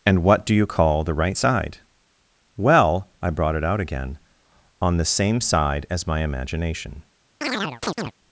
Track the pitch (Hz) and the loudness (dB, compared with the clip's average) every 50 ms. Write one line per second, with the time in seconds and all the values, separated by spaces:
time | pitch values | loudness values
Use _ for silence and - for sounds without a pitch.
0 | _ 104 95 90 82 95 107 95 - - 110 104 104 - - - 82 78 76 78 | _ 4 4 4 6 6 4 4 4 2 2 2 2 0 2 2 2 4 2 0
1 | 78 82 78 73 80 92 98 - - 120 127 101 78 73 - - _ _ _ _ | 0 -2 0 0 0 0 0 0 0 0 0 0 -4 -6 -10 -16 _ _ _ _
2 | _ _ _ _ _ _ _ _ _ _ _ - 98 127 165 160 107 78 82 92 | _ _ _ _ _ _ _ _ _ _ _ -2 2 4 6 6 6 4 2 0
3 | 101 _ _ _ - 87 78 78 80 78 78 78 76 85 98 107 90 - - 65 | -4 _ _ _ -4 -4 -2 0 0 0 0 0 -2 -2 -2 -2 -4 -6 -6 -8
4 | 67 65 67 - _ _ _ _ _ _ _ _ _ _ _ _ 90 90 87 85 | -6 -8 -10 -12 _ _ _ _ _ _ _ _ _ _ _ _ 0 2 2 2
5 | 82 - - - 98 101 113 120 - - - 80 73 71 71 73 65 _ 90 85 | 0 0 0 0 0 0 0 0 0 0 0 0 0 0 -2 -4 -6 _ -6 -6
6 | - 82 78 78 80 76 69 64 65 - - 80 85 82 80 - - - 67 76 | -4 -4 -2 -2 -2 -4 -4 -6 -6 -6 -6 -4 -4 -4 -6 -8 -10 -14 -16 -16
7 | - _ _ _ _ _ _ _ 302 277 254 220 196 156 127 117 - 214 165 - | -18 _ _ _ _ _ _ _ -8 -6 -4 -4 -6 -6 -8 -6 -6 -6 -4 -4
8 | 185 143 _ _ _ _ | -8 -10 _ _ _ _